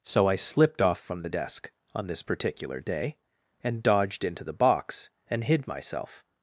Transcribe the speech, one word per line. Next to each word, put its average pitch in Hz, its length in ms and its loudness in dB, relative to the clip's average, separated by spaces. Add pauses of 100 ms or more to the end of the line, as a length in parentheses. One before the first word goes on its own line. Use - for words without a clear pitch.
So 98 240 4
I 98 80 4
slipped - 460 2
off 90 180 4
from 87 220 -8
the 85 80 -6
desk - 460 -6 (200)
on 104 140 -4
this 82 160 -6
particular 69 560 -4
day 92 380 -4 (440)
and 117 220 -4
dodged 101 400 2
into 87 220 -6
the 76 80 -8
box - 560 0 (200)
and 117 140 -2
hid 147 240 0
myself. - 560 -8 (200)